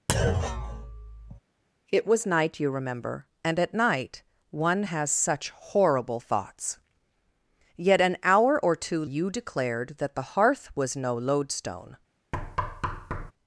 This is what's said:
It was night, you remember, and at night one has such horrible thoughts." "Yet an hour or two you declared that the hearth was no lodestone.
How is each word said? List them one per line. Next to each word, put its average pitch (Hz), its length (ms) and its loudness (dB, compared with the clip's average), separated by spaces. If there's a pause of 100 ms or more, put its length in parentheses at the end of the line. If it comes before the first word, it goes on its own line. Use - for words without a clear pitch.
(1900)
It - 160 2
was 220 200 2
night, 160 340 2
you 147 100 2
remember, 127 580 -4 (180)
and 165 120 2
at 175 160 0
night 196 480 -2 (280)
one 170 340 0
has 165 300 -2
such - 400 -2
horrible 127 680 2
thoughts." - 600 -4 (1000)
"Yet 185 240 6
an 180 220 4
hour 226 360 6
or 170 160 2
two 160 300 -4
you 151 260 -2
declared 131 680 -4
that 143 180 -4
the 135 240 -4
hearth 254 340 2
was 135 220 -2
no 127 200 -2
lodestone. 127 840 -4 (1500)